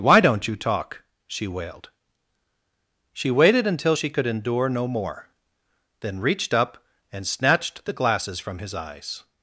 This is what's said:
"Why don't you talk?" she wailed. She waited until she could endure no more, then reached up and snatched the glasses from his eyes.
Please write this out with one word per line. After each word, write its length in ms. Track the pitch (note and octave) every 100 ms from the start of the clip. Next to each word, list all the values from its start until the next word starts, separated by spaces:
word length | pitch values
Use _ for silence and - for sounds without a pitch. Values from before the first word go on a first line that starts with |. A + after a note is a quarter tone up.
"Why 180 | G#2+ G3
don't 280 | E3+ G#2+ -
you 80 |
talk?" 480 | G#2+ A#2 G2 - - _ _ _
she 200 | - G2+
wailed. 440 | F2+ E2 D#2 - _ _ _ _ _ _ _ _ _ _ _ _
She 160 | - C3+
waited 380 | B2 E3+ A#3+ G#3
until 280 | E3 E3
she 160 | D#3 D3
could 180 | C#3+ A#2+
endure 420 | A2 A2+ A#2+ C3
no 180 | B2 B2
more, 420 | A#2+ F#2 - - _ _ _ _ _ _ _
then 220 | G#2+ F#2+
reached 320 | A#2 C#3+ -
up 300 | A#2 B2 - _ _ _
and 160 | G2 G2
snatched 580 | - C3 E3+ - -
the 80 | -
glasses 460 | C3 B2 G#2 - F2+
from 200 | - F#2
his 140 | G2+
eyes. 520 | F#2+ D#2 D2 - - _ _